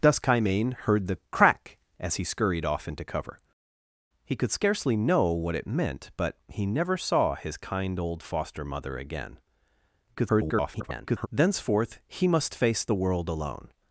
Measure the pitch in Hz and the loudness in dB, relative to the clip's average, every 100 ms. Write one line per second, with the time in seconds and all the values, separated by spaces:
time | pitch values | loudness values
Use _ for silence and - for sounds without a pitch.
0 | 151 - - 120 104 95 123 127 - 107 | 6 4 2 4 4 2 0 -2 2 2
1 | 95 92 _ - 190 - - - _ _ | 2 -4 _ 4 4 4 -10 -20 _ _
2 | 90 - 87 - 104 85 78 73 - 76 | -4 -4 -4 0 0 2 0 -2 -4 -8
3 | 78 80 - - _ _ _ _ _ _ | -6 -6 -6 -16 _ _ _ _ _ _
4 | _ _ _ 131 120 - 202 208 139 110 | _ _ _ -2 -2 0 0 2 0 2
5 | 117 180 90 85 85 82 - 135 120 65 | 4 4 4 2 0 -2 -2 -2 -2 -4
6 | - - 87 - - - 98 117 175 185 | -10 -4 -4 -4 -12 -4 -2 0 0 -2
7 | - 156 95 69 80 82 - 95 95 90 | 0 2 2 0 -6 -8 -6 -4 -2 -2
8 | 85 82 - 80 78 - 73 69 67 65 | -4 -6 -4 -4 -4 -6 -6 -6 -6 -8
9 | 69 76 60 - _ _ _ _ _ _ | -6 -8 -8 -14 _ _ _ _ _ _
10 | _ - 117 107 - 110 73 - - - | _ -4 2 4 4 0 0 -4 -8 -10
11 | - 113 - 107 180 196 - 107 117 - | -4 -4 -2 2 2 2 0 0 0 -6
12 | _ - 185 165 - - 120 113 - 101 | _ 0 2 2 0 0 2 2 0 2
13 | 92 90 85 80 73 50 - _ _ | 2 2 0 -2 -4 -6 -16 _ _